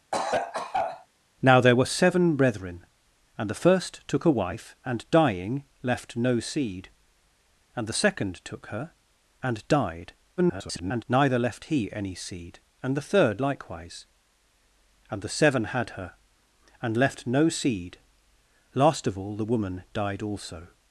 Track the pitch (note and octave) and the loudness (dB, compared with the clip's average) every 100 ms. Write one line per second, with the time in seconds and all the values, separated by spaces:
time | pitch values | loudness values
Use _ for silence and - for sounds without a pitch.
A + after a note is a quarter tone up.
0 | _ - - - - - - - - - | _ -4 0 -2 -2 -8 -4 -2 -4 -6
1 | _ _ _ _ C3 B2+ B2 B2 B2+ - | _ _ _ _ 6 8 8 6 2 2
2 | F3+ F3+ F3 C#3+ C3+ G2+ F#2 F2 - _ | 4 6 4 4 2 2 -10 -12 -16 _
3 | _ _ _ - G#2 G#2 E3+ F#3 - - | _ _ _ -8 -6 2 4 4 0 -14
4 | - C#3+ E3+ A#2+ F2+ F2 - - C3 A#2 | -4 0 2 2 0 -6 -12 -14 -6 -6
5 | - E3 D3 F2+ F#2+ C#3 - _ B2 A#2+ | 2 4 4 0 -4 -6 -8 _ -4 -4
6 | - A#2 B2+ A#2+ - D#3 A#2+ F2+ - _ | -4 -2 0 0 -2 -4 -4 -6 -14 _
7 | _ _ _ _ _ _ _ - G#2+ - | _ _ _ _ _ _ _ -8 -4 0
8 | G#3 - G2+ F2+ - - - G#2+ D#3+ _ | 0 0 -6 -6 -14 -14 -10 -10 -10 _
9 | _ _ _ _ C3 A2 - D#3 F#2 E2 | _ _ _ _ -4 -4 0 0 0 -6
10 | F2+ _ _ - F3+ F#3+ - - F2 A#2+ | -14 _ _ 0 0 0 -10 -8 -4 -6
11 | - B2+ C#3+ B2 A#2+ - - D3+ F#2+ G#2+ | 0 2 4 2 -2 -4 -4 -2 -2 -6
12 | G2 F2+ - F2+ E2+ - _ _ C3 C#3+ | -8 -8 -12 -12 -14 -18 _ _ -4 -4
13 | - G3+ C3+ G2+ C#3 C3 - F2 E2+ - | 2 4 4 2 -4 -4 -10 -14 -14 -18
14 | - _ _ _ _ _ _ _ _ _ | -20 _ _ _ _ _ _ _ _ _
15 | _ G#2 G2+ - D3+ B2+ G#2 B2+ A2+ - | _ -10 -8 2 4 4 -2 -4 -4 -8
16 | F2+ _ _ _ _ _ _ _ A#2+ A2+ | -14 _ _ _ _ _ _ _ -4 2
17 | C3 - B2 C3 D#3+ - C#3+ G2+ F2+ - | 0 0 -2 2 2 2 -2 -2 -8 -16
18 | _ _ _ _ _ _ _ B2 D3 C3 | _ _ _ _ _ _ _ 2 2 2
19 | B2 G2 G2 G#2+ A2 A#2+ F#2+ F2+ - A2+ | -4 -4 -8 -6 -2 -2 -2 -6 -8 -6
20 | G2+ G2 G#2+ G2+ - E2+ E2+ _ _ | -4 -4 -6 -6 -10 -16 -16 _ _